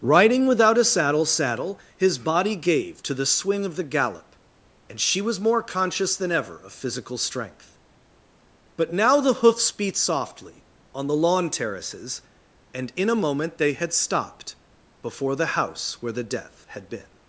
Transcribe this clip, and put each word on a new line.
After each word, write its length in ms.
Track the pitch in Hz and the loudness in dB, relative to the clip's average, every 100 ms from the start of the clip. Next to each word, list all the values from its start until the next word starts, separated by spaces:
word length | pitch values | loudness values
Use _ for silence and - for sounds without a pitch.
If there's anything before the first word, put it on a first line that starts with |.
Riding 440 | 117 160 220 254 262 | 6 6 6 4 4
without 320 | 226 220 226 | 6 6 6
a 60 | |
saddle 400 | 226 180 147 151 | 2 2 2 2
saddle 540 | 156 - 135 117 165 - - | 0 0 0 -2 -6 -8 -16
his 220 | _ 190 139 | _ 0 2
body 380 | 151 170 196 | 0 0 0
gave 480 | 196 170 151 92 - | -2 2 2 0 -8
to 100 | - | -6
the 140 | 131 135 | -2 0
swing 380 | - 196 202 | 0 0 -2
of 100 | 196 | -2
the 80 | 160 | -6
gallop, 520 | 151 147 123 87 - - _ _ _ _ _ | -4 0 -2 -4 -18 -20 _ _ _ _ _
and 100 | 110 | -4
she 220 | - 190 | -2 0
was 180 | 208 190 | -2 0
more 220 | 214 233 | 2 0
conscious 560 | 226 185 185 180 190 | 0 -2 -2 0 -2
than 160 | - 185 | -2 0
ever 240 | 165 113 | 0 -2
of 160 | 82 98 | -14 -18
physical 460 | - 127 117 - 123 | -8 -6 -6 -8 -6
strength. 600 | - 127 104 - - _ _ _ _ _ _ _ _ _ _ - | -6 -6 -10 -14 -20 _ _ _ _ _ _ _ _ _ _ -4
But 160 | 165 | -2
now 260 | 175 226 285 | 2 4 6
the 140 | 269 | 4
hoofs 360 | 233 233 226 - | 6 4 4 -4
beat 240 | - 202 - | -2 -4 -2
softly 680 | - 151 120 - 85 - _ _ _ | -2 -2 -4 -10 -20 -20 _ _ _
on 120 | 135 139 | -6 0
the 100 | 151 | 2
lawn 320 | 165 185 170 | 4 2 0
terraces, 720 | - 117 95 - 95 117 - _ _ _ _ _ | -4 -4 -6 -10 -12 -12 -12 _ _ _ _ _
and 200 | 131 127 | -8 -8
in 140 | - 202 | -2 0
a 60 | |
moment 420 | 233 156 143 160 - | 2 0 0 -4 0
they 160 | 147 | 0
had 200 | 139 170 | 0 -2
stopped 640 | - - 165 101 - - - _ _ _ _ | -2 0 -2 -2 -12 -18 -18 _ _ _ _
before 340 | 117 - 135 | -12 -4 -2
the 220 | 139 156 165 | 0 0 0
house 400 | 110 82 - - | -4 -6 -10 -8
where 140 | 120 | -6
the 100 | 113 | -6
death 420 | 117 113 - - - | -6 -8 -8 -20 -16
had 180 | 170 - | -16 -12
been. 220 | 107 - _ | -14 -14 _